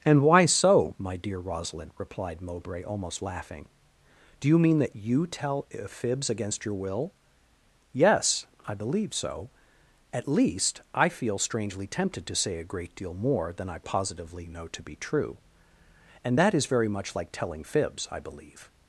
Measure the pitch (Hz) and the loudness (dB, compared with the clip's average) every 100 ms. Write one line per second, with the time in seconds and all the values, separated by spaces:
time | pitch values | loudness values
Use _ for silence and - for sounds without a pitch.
0 | 160 151 143 180 170 - 180 190 78 - | 8 8 10 8 8 6 6 6 4 -4
1 | 95 92 101 95 90 85 85 82 80 - | -6 -4 -6 -6 -4 -6 -6 -10 -12 -10
2 | 98 - 90 82 90 87 92 90 90 104 | -10 -6 -6 -6 -8 -8 -8 -8 -6 -6
3 | 90 - 98 90 - 76 - _ _ _ | -6 -6 -6 -6 -10 -14 -16 _ _ _
4 | _ _ - _ 139 165 160 156 139 117 | _ _ -20 _ 4 6 6 4 2 -2
5 | 107 127 175 - 143 139 - - 104 - | 0 0 0 -4 -4 -4 -6 -10 -12 -6
6 | 120 131 139 107 104 - 107 101 95 98 | -4 -2 -2 -2 -4 -4 -4 -4 -4 -4
7 | 170 _ _ _ _ _ _ _ _ 127 | -6 _ _ _ _ _ _ _ _ 4
8 | 180 - - - - _ - 104 107 110 | 6 6 2 -2 -6 _ -10 -6 -2 -2
9 | - - 69 73 107 _ _ _ _ _ | -2 -4 -6 -6 -12 _ _ _ _ _
10 | _ 123 139 165 247 95 - - - - | _ -6 0 2 2 2 -2 -2 -8 2
11 | 160 - 117 98 - 113 104 92 98 - | 2 2 -4 -2 -2 -2 -4 -6 -6 -2
12 | 190 - - 92 110 82 85 92 87 - | -2 -4 -4 -2 -2 -4 -6 -8 -8 -10
13 | 92 87 120 120 82 92 95 80 - 98 | -10 -2 0 0 -2 -6 -8 -8 -2 -2
14 | 95 85 82 87 82 80 82 - - 76 | -2 -6 -12 -12 -12 -12 -10 -12 -12 -12
15 | - 151 - - _ _ _ _ - _ | -2 -2 -2 -8 _ _ _ _ -20 _
16 | - - 127 123 196 156 - 123 113 98 | -20 -8 0 4 4 4 2 2 2 -2
17 | - 95 85 - 95 78 78 151 131 - | -4 -6 -6 -6 -6 -6 -2 0 0 -4
18 | - 76 71 71 73 - - _ | -10 -10 -10 -16 -18 -20 -20 _